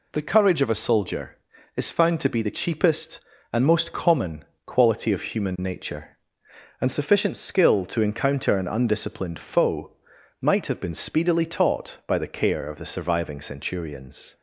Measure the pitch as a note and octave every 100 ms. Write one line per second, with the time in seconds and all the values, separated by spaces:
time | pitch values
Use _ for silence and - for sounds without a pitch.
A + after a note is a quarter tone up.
0 | _ D3+ D3 G#3+ G3+ D3+ A#2+ G#2+ - A2+
1 | F#2+ D#2+ C2+ _ _ - - - - -
2 | E3+ E3 - A#2 G#2+ - - D#3+ F3 D3+
3 | - - _ - _ A#2 C3+ E3 - -
4 | - D#3 F2+ D#2 - _ - - A#2+ A2
5 | - G2 - A2+ G2 F#2 F#2 F2 - D2+
6 | - _ _ _ _ - - _ B2+ -
7 | C#3 G3+ F#3+ A#2+ - - D#3+ G#2 F#2 -
8 | G#2+ G#2 C#3 C#3+ - G2 F#2 A2+ A#2+ G#2
9 | G2+ - F2+ E2 - - C#3+ D#2 C#2+ _
10 | _ - _ _ C3 G3 - C3 F2+ E2
11 | - D#3 E3+ E3+ E3 - D#3+ D#2+ - -
12 | - F2+ D2+ - G#2 D#2+ D2 D2+ D#2+ -
13 | E2+ E2+ E2 C#2+ - C#2+ - F2+ E2 C#2
14 | C2 - - -